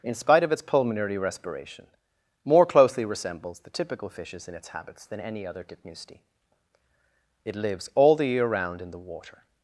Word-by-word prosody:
"In 120 0 -7
spite 150 +8 +4
of 170 - -2
its 155 - -2
pulmonary 105 -7 -2
respiration, 95 0 -9 0.6
more 165 +5 +6
closely 125 -6 +4
resembles 85 -5 -9
the - - -25
typical - - -8
fishes - - -15
in - - -14
its - - -16
habits - - -15
than 105 - -13
any 105 -2 -10
other 85 - -12
Dipneusti. - - -19 1.2
It 110 - -9
lives 105 -4 -7
all 145 +3 +7
the 150 -1 -2
year 125 -2 0
round 90 -5 -5
in 90 -1 -15
the 85 - -15
water. 90 +1 -17
110 Hz, 175 wpm, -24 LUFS, 95-135 Hz, 1.2 s, all